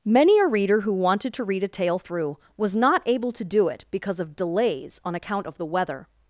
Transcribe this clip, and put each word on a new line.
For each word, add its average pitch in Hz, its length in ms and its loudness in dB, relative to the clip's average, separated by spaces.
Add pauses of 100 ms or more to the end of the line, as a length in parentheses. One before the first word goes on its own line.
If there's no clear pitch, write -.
Many 302 340 6
a 392 80 4
reader 208 340 2
who 202 120 -2
wanted 190 420 0
to 254 80 -6
read 190 200 -2
a 202 40 -4
tale 180 320 -2
through 165 400 -6 (200)
was 208 160 -2
not 262 320 2
able 240 280 0
to 233 100 -10
do 185 240 2
it - 240 -6
because 190 300 -6
of 156 160 -8
delays 170 680 -2
on 175 120 -6
account 202 320 -6
of 147 100 -10
the 175 80 -8
weather. 160 420 -4 (240)